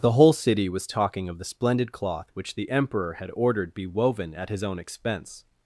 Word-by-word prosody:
The 120 -1 +5
whole 155 +5 +11
city 115 -10 +2
was 95 +1 -4
talking 100 -3 -1
of 85 - -9
the 95 - -11
splendid 120 +7 0
cloth - - -5
which - - -8
the 105 +3 -6
Emperor 130 -11 0
had 95 +3 -11
ordered 105 -8 +1
be 100 - -7
woven 100 -2 0
at 90 +2 -8
his 105 -1 -4
own 95 -4 -3
expense. 85 - -7
105 Hz, 210 wpm, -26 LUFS, 95-120 Hz, -, whole